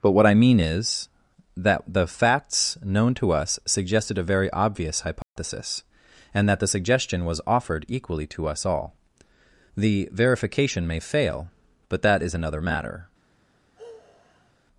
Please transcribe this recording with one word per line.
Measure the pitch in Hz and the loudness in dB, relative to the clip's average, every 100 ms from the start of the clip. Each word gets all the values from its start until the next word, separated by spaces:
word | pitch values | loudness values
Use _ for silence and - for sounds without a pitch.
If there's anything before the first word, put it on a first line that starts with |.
But | 104 | 6
what | 98 | 6
I | 107 | 8
mean | 104 123 117 | 8 6 6
is, | 82 82 113 - - _ _ _ _ - | 4 0 -4 -6 -10 _ _ _ _ -2
that | 95 92 - | 2 2 0
the | 92 85 | 0 0
facts | - 117 135 _ - - - | 2 2 2 _ -4 -4 -6
known | 98 101 117 123 | -2 2 2 2
to | 98 | 0
us | 78 76 - - | 0 -2 -6 -4
suggested | - 92 110 - 95 | -4 0 0 0 -4
a | |
very | 87 95 95 | 0 0 0
obvious | 90 107 98 80 - | 0 -2 -2 -4 -4
hypothesis | - - - - - - - - _ _ _ - _ | -6 -8 -14 -12 -10 -10 -10 -12 _ _ _ -20 _
and | 101 104 | 0 2
that | 98 | 2
the | 98 | 0
suggestion | 101 90 127 - 90 | 0 0 0 0 -4
was | 85 80 - | -2 -4 0
offered | 120 - 80 - | 0 0 -6 -4
equally | 127 - 80 78 | -8 -6 -6 -6
to | - 76 | -6 -6
us | 76 | -4
all. | 95 80 - _ _ _ _ _ _ _ _ | -2 -2 -4 _ _ _ _ _ _ _ _
The | - 107 101 - | -2 0 2 -2
verification | 92 123 123 107 - 143 101 85 | 0 0 2 -2 -2 -2 -2 -4
may | 82 | -4
fail, | - 151 110 67 87 _ _ _ _ | -2 -2 -2 -4 -12 _ _ _ _
but | 92 | 0
that | 104 98 | 2 2
is | 87 | 0
another | 85 78 76 | -4 -4 -4
matter." | 85 78 - 87 87 _ _ _ _ _ _ _ 466 453 _ _ _ _ _ _ _ | -4 -4 -6 -12 -18 _ _ _ _ _ _ _ -20 -20 _ _ _ _ _ _ _